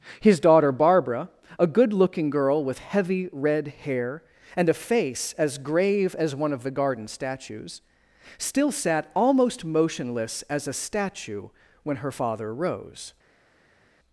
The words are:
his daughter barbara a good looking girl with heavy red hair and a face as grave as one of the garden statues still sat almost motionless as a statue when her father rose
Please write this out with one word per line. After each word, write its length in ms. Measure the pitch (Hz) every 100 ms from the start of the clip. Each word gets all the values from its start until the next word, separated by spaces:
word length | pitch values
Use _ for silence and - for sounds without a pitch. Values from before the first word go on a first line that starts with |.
| - -
his 200 | 214 170
daughter 320 | 170 160 147
barbara 580 | 127 156 185 131 117 175 _ _ -
a 80 | 170
good 260 | 170 247
looking 360 | 202 185 185 151
girl 340 | 143 135 151
with 160 | 135 -
heavy 500 | - 202 180 185 185
red 420 | 139 147 151 147 -
hair 400 | 147 127 120 151 _ _ -
and 120 | - 170
a 60 |
face 600 | - - 233 151 120 - -
as 200 | 151 135
grave 580 | 135 165 196 202 185
as 200 | - 160
one 180 | 139 151
of 100 | 135
the 80 | 131
garden 360 | 135 139 120 107
statues 720 | - 135 135 - 107 175 - _ _ _ _ - -
still 340 | - 269 294
sat 400 | 294 180 160 -
almost 480 | 185 247 262 247 -
motionless 800 | 160 156 160 - 123 120 110 -
as 240 | - 143 143
a 60 |
statue 760 | 127 - 208 190 - - 101 101 _ _ _
when 140 | - 131
her 140 | 135
father 440 | - 120 110 107
rose 600 | 117 175 107 - - - _ _ _ _ _ _ _ _ _ _